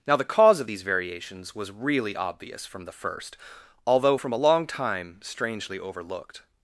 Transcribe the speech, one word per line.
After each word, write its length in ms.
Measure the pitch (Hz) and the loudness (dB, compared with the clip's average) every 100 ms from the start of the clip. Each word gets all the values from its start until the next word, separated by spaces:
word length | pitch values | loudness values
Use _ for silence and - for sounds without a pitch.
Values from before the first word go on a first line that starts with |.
| - | 2
Now 80 | |
the 80 | 143 | 0
cause 360 | 135 - 220 185 | 2 8 8 8
of 80 | |
these 180 | 113 101 | 0 -6
variations 720 | 95 92 90 87 - 95 90 | -2 -2 -2 -10 -12 -14 -14
was 160 | 107 98 | -10 -10
really 440 | 101 135 139 107 | -6 -2 0 -2
obvious 500 | 95 92 - - - | -4 -6 -8 -14 -14
from 200 | - 95 | -14 -14
the 60 | 85 | -14
first, 460 | - 95 90 - - - - - _ - | -8 -8 -8 -14 -18 -20 -20 -20 _ 2
although 300 | 127 139 | 4 4
from 180 | 139 135 | 2 0
a 40 | |
long 320 | 117 147 165 160 | 2 4 4 0
time 520 | - 123 95 87 87 | -4 -4 -4 -6 -14
strangely 560 | - - 117 110 - 95 | -16 -6 -6 -6 -8 -8
overlooked. 640 | 92 90 85 92 - - _ _ | -8 -10 -8 -10 -10 -20 _ _